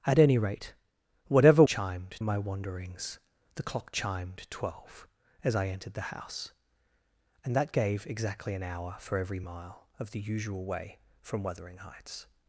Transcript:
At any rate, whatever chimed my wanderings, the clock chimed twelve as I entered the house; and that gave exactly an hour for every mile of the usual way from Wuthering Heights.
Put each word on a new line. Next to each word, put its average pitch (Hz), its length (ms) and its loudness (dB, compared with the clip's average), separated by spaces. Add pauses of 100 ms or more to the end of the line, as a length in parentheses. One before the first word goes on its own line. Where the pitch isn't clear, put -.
At 139 140 4
any 143 220 8
rate, 107 340 -2 (540)
whatever 147 380 10
chimed 92 580 -2
my 107 160 0
wanderings, 95 800 -8 (360)
the - 80 -6
clock - 280 -6
chimed 92 580 -6
twelve - 560 -10 (380)
as 113 140 2
I 95 100 0
entered 95 260 -8
the - 220 -8
house; - 380 -12 (880)
and 123 100 -4
that 143 200 0
gave 101 340 -2
exactly 107 460 -6
an 92 100 -6
hour 90 380 -8
for - 160 -4
every 92 240 -4
mile 87 480 -14 (100)
of 110 140 -10
the 113 80 -8
usual 104 460 -6
way 90 340 -8 (200)
from - 220 -8
Wuthering 87 360 -8
Heights. - 500 -18 (200)